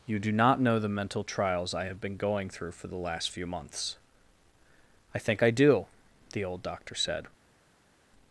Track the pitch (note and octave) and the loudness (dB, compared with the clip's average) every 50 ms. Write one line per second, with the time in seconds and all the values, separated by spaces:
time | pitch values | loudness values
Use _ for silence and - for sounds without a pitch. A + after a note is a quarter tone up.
0 | _ - G#2+ G2+ G2+ G#2+ G#2+ G#2+ A#2 B2+ C3+ - C3 A#2+ A2+ A2+ G#2+ G#2 G2+ G2+ | _ -2 -2 0 0 0 4 6 6 6 6 6 4 4 4 4 2 0 0 -2
1 | G2+ G2 - G#2+ G2+ - - - G2+ F#2+ F2+ F2 F2+ F2+ - E2+ F#2 F#2+ F#2+ G2 | -2 -2 -4 -6 -6 -4 -2 0 2 2 2 0 0 -2 -4 -4 -4 -4 -6 -6
2 | - G2+ G2+ F#2+ G#2 G2+ G#2 G2+ F#2+ G2 - - - E2+ F2 - - F#2 F2+ F2+ | -6 -8 -4 -2 0 0 0 0 -2 -6 -8 -8 -10 -10 -10 -10 -10 -8 -6 -6
3 | F2 F2 E2 E2+ - - - F#2 F2+ F2 F2+ E2 C#2+ D2 - - - - - - | -4 -4 -4 -4 -4 -6 -4 -6 -6 -6 -6 -8 -8 -8 -8 -8 -8 -8 -8 -12
4 | _ _ _ _ _ _ _ _ _ _ _ _ _ _ _ _ - _ _ _ | _ _ _ _ _ _ _ _ _ _ _ _ _ _ _ _ -20 _ _ _
5 | _ _ - - - - A2 - A#2+ A#2 A#2 A#2 C#3 D3 C3 F#2+ F#2 - - _ | _ _ -8 -4 0 0 2 4 4 2 6 6 6 6 6 4 2 -6 -16 _
6 | _ _ _ _ - - - G#2+ G2 F2+ F2+ F2+ - F2 E2 - - - - - | _ _ _ _ -20 -10 -8 -6 -6 -6 -6 -8 -8 -8 -10 -10 -12 -12 -6 -4
7 | - F2 D#2+ D#2+ D#2 - - _ _ _ _ _ _ _ _ _ _ _ _ _ | -2 -2 -2 -6 -6 -10 -20 _ _ _ _ _ _ _ _ _ _ _ _ _
8 | _ _ _ - _ _ | _ _ _ -20 _ _